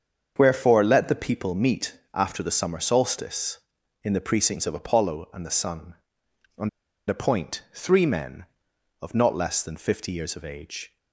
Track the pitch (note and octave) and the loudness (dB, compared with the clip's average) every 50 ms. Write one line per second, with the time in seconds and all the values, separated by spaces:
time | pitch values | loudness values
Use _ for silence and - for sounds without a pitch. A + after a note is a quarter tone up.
0 | _ _ _ _ _ _ _ - C#3 C3 B2+ - - B2+ A#2 G#2+ G#2 G#2+ B2+ C3 | _ _ _ _ _ _ _ 6 6 6 6 6 6 6 6 6 6 6 4 4
1 | F2 - - - - - A#2+ - - F#2+ F2 F#2 A2+ C3 G#2+ - - - - _ | 4 2 -2 -2 0 -4 -4 -2 -2 -4 -2 0 2 2 0 0 -4 -10 -10 _
2 | _ _ - F#2 G2 F#2+ - - E2+ E2+ - - G2 F2 E2 E2 - - A#2+ B2+ | _ _ -2 -2 -2 -2 -2 -6 -4 -2 -2 -2 -2 -2 -4 -6 -2 2 4 4
3 | B2+ - - - - - - - - - - - _ _ _ _ _ _ _ _ | 4 2 -2 -6 -8 -8 -8 -6 -6 -6 -8 -10 _ _ _ _ _ _ _ _
4 | _ G#2 G2+ F#2 - - A2+ G#2+ - - F#2+ D#2 - F2 D#2 D2+ - - - A2+ | _ -2 -2 -2 0 0 0 2 2 0 -2 -2 -4 -4 -4 -6 -2 2 2 2
5 | G#2 F2+ D2+ D#2 F2+ _ - G2 E2+ D#2 - - - F#2+ E2+ D#2+ D#2 E2+ E2+ _ | 2 2 -4 -8 -10 _ -12 -12 -8 -4 -4 -4 -4 -4 -8 -10 -12 -18 -20 _
6 | _ _ _ _ _ _ _ _ _ _ _ - G2+ G#2+ _ _ _ _ _ _ | _ _ _ _ _ _ _ _ _ _ _ -6 -6 -6 _ _ _ _ _ _
7 | _ - G2 - - - B2+ F#2+ - - - - - _ _ - - - F3+ G3 | _ -6 -6 -2 0 0 0 0 -2 -6 -12 -14 -14 _ _ -12 0 2 4 4
8 | F3+ D#3 G#2+ D#2+ C#2 B1+ B1+ C2 E2+ _ _ _ _ _ _ _ _ _ _ _ | 4 2 0 -2 -4 -8 -12 -16 -20 _ _ _ _ _ _ _ _ _ _ _
9 | - E2 - A2+ A#2+ A2+ - F2 F2 D#2+ - - - E2 D#2+ - - - G2+ - | -12 -4 2 4 4 4 2 0 -4 -2 -2 -4 -6 -6 -12 -6 -2 -2 -2 -2
10 | - - F2+ E2+ D#2+ D#2 - E2+ D#2+ D2+ D2 C#2+ D2+ - - - - - _ _ | -4 -8 -6 -6 -6 -6 -8 -10 -10 -12 -12 -12 -14 -14 -14 -14 -14 -16 _ _
11 | _ _ | _ _